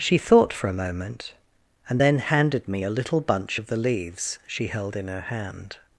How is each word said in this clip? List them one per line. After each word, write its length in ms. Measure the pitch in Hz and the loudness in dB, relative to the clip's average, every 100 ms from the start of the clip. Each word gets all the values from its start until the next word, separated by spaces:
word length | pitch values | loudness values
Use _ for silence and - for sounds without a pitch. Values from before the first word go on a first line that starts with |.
She 160 | - 175 | 2 2
thought 340 | - 233 - | 8 6 6
for 160 | - 101 | -2 -4
a 60 | |
moment, 640 | 92 92 90 95 120 - - _ _ _ _ - | -2 -4 -4 -8 -10 -14 -18 _ _ _ _ -4
and 140 | 127 | 4
then 200 | 139 143 | 4 4
handed 500 | - 151 151 135 - | 2 4 4 2 -2
me 160 | 98 | -2
a 80 | 95 | -2
little 280 | 110 - 160 | -2 0 0
bunch 400 | - 98 98 - | 2 -2 -2 -8
of 100 | 107 | -4
the 100 | 113 | -2
leaves 640 | 123 113 85 90 - - | 0 -2 -4 -8 -10 -10
she 220 | - - 110 | -10 -6 -4
held 300 | 110 101 104 | -4 -4 -6
in 100 | 95 | -6
her 140 | 95 | -8
hand. 560 | 92 117 98 92 98 - _ | -6 -6 -6 -10 -14 -18 _